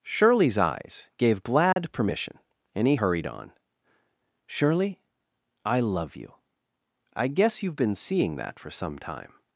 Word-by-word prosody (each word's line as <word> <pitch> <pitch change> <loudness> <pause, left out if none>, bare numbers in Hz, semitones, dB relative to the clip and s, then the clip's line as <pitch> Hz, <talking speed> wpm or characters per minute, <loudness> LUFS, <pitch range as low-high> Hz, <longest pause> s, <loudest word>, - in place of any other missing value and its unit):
Shirley's 210 - +4
eyes 85 -9 -2
gave 110 -6 +2
glad 170 +6 +2
permission 110 -7 -3 0.3
and 110 +6 +1
he 145 - +5
hurried 95 - +1
on." - - -11 0.9
Shirley, 180 +6 0 0.6
I 125 +4 +1
love 90 - -3
you. - - -16 0.8
I 120 +3 0
guess 210 +9 +2
you've 180 -6 -4
been 110 -7 +1
seeing 135 - -1
that - - -9
for - - -14
some 70 - -7
time. - - -12
125 Hz, 140 wpm, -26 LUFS, -, 0.9 s, he